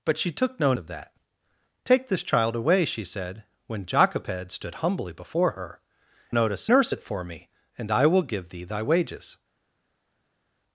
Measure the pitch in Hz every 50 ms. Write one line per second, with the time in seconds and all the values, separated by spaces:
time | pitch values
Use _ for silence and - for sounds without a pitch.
0 | _ 165 156 - - 180 - - 254 254 254 - 156 135 127 104 82 82 85 73
1 | 76 - _ _ _ _ _ _ _ _ _ _ _ _ _ _ _ - 247 254
2 | 262 - 190 - - - - 120 113 117 113 117 113 143 180 196 165 - - 117
3 | 98 - - 101 92 90 95 110 - _ _ _ _ - 113 104 95 - - 135
4 | 180 190 - 120 - - 95 90 92 92 - - - 87 - - - 175 202 156
5 | 101 87 82 - 90 - - 170 180 160 - 95 92 - - _ _ _ _ _
6 | _ _ _ _ _ _ - 117 117 107 101 - - - 240 277 247 - 131 -
7 | - - 110 95 87 87 85 80 - _ _ _ _ _ _ - 113 101 107 113
8 | 135 156 175 190 165 120 110 98 90 87 - 87 87 87 110 104 110 123 160 180
9 | 160 - 85 - - - - _ _ _ _ _ _ _ _ _ _ _ _ _
10 | _ _ _ _ _ _ _ _ _ _ _ _ _ _